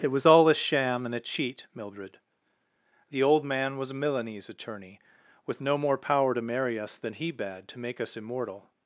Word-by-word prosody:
It - - +1
was 135 +2 -1
all 160 0 +10
a 155 - +7
sham 130 -5 +1
and 120 - -6
a 120 - -3
cheat, 125 +2 -5
Mildred. 100 -3 -13 0.9
The 135 -2 -2
old 150 +2 +5
man 135 0 -2
was 135 0 -5
a - - -8
Milanese 120 -8 -4
attorney, 100 -3 -13 0.5
with - - -7
no 140 +1 +1
more 145 -1 +1
power 135 -2 +2
to 120 - -3
marry 120 0 -2
us 105 - -8
than 115 -2 -7
he 160 +6 -5
bad 95 - -9
to - - -14
make 120 0 -7
us - - -5
immortal. 115 -3 -8
125 Hz, 205 wpm, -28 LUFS, 115-140 Hz, 0.9 s, all